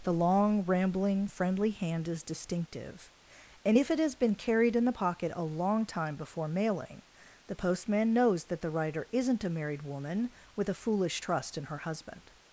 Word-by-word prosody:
The 180 - +1
long, 200 +5 +4
rambling, 190 +2 +2
friendly 190 +3 0
hand 165 -5 -3
is 165 -2 -4
distinctive, 165 +1 -7 0.5
and 210 +4 +6
if 275 +6 +5
it 320 - +2
has 310 -4 +2
been 230 -6 +2
carried 230 +1 +3
in 235 - +4
the 250 - +4
pocket 175 -7 -2
a 175 - -4
long 185 +8 0
time 155 -5 -4
before 155 +1 -6
mailing, 200 +6 -2 0.4
the - - -6
postman 210 +4 +1
knows 230 -9 +4
that 175 -2 -5
the 165 - -3
writer 155 -1 -2
isn't 250 -4 +1
a - - 0
married 150 -3 -4
woman 150 - -4 0.2
with 205 -1 -2
a 195 - 0
foolish 195 -7 0
trust 170 -2 -2
in 160 - -6
her 145 +1 -8
husband. 160 +1 -9
185 Hz, 180 wpm, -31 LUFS, 165-215 Hz, 0.5 s, and